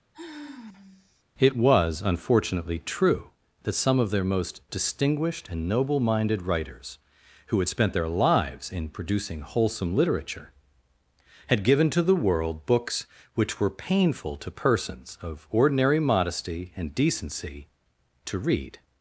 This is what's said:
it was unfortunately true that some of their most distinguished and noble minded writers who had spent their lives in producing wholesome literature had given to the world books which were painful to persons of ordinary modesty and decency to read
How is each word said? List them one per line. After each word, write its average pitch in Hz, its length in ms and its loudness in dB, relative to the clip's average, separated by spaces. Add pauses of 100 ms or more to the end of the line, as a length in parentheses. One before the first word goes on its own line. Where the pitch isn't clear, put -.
(1400)
it 135 160 4
was 95 460 4
unfortunately 90 760 0
true - 520 -2 (320)
that 104 120 -4
some 131 260 2
of 107 100 2
their 98 140 0
most 92 460 -2
distinguished 147 800 -2
and 82 180 -4
noble 135 320 2
minded 110 440 2
writers - 560 -4 (480)
who 104 120 2
had 90 100 0
spent 104 260 0
their 82 160 0
lives 92 640 0
in 82 160 -4
producing 87 520 -4
wholesome 98 560 -2
literature 131 560 -2 (960)
had 107 160 2
given 139 260 4
to 175 120 2
the 185 140 4
world 82 500 0
books - 400 0 (280)
which - 260 -2
were 101 100 2
painful 160 680 0
to - 140 -10
persons - 720 -2
of 80 300 -10
ordinary 135 500 4
modesty 90 760 0
and 82 180 -6
decency 73 760 -4 (560)
to - 140 -6
read 101 400 -2 (220)